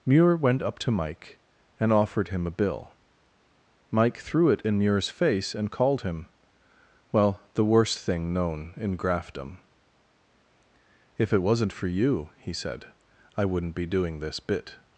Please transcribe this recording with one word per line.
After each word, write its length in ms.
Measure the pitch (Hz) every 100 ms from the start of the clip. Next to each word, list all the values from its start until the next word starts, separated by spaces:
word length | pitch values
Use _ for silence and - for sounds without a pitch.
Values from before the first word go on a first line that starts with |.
Muir 300 | - 143 175
went 260 | 170 135 131
up 180 | 101 -
to 120 | -
Mike 500 | 104 78 - - - _ _ _ _
and 120 | 113
offered 360 | 107 104 - 95
him 180 | 90 85
a 40 |
bill. 420 | 87 101 64 - _ _ _ _ _ _ _ _ _ _
Mike 260 | 110 120 -
threw 340 | - 151 170
it 100 | 101
in 160 | 110 104
Muir's 300 | 101 101 -
face 460 | - 170 98 -
and 160 | 110 104
called 320 | - 127 139
him 260 | 95 80 82 _ _ _ _ _ _ _ _
well, 300 | 110 101 95 _
the 100 | -
worst 340 | 107 113 110 -
thing 360 | - 87 82
known 400 | 90 87 78 82 -
in 200 | 107 90
Graftdom. 640 | 92 87 - 69 67 90 _ _ _ _ _ _ _ _ _ _ _ _ _ _ _ -
"If 160 | 110
it 60 | 104
wasn't 340 | 92 117 104
for 140 | - 92
you," 440 | 90 131 101 76 _
he 140 | -
said, 340 | 82 - 60 - _ _ _ _ -
"I 100 | 98
wouldn't 280 | 90 85
be 120 | 82 85
doing 320 | 95 87 78
this 220 | 78 -
bit." 360 | - 98 - - _